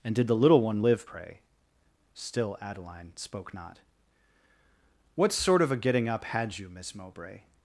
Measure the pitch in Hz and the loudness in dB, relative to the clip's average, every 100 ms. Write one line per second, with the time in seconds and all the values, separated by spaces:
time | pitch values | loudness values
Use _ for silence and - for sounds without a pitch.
0 | 117 113 117 113 147 151 110 104 117 113 | -2 0 2 6 8 8 6 2 2 2
1 | - 87 87 85 _ _ _ _ _ _ | -2 -14 -14 -18 _ _ _ _ _ _
2 | _ - - 123 107 98 101 98 90 87 | _ -16 -6 -2 -2 -4 -10 -12 -14 -16
3 | 85 - - 101 90 95 85 - _ _ | -16 -16 -12 -12 -12 -14 -14 -18 _ _
4 | _ _ _ _ _ _ _ _ _ _ | _ _ _ _ _ _ _ _ _ _
5 | _ - 214 - - 185 151 127 127 123 | _ 0 0 2 2 4 4 2 2 2
6 | 117 113 - 113 113 92 92 90 90 101 | 0 -4 -4 -4 -4 -8 -14 -14 -14 -14
7 | 92 85 85 101 _ _ | -16 -16 -16 -16 _ _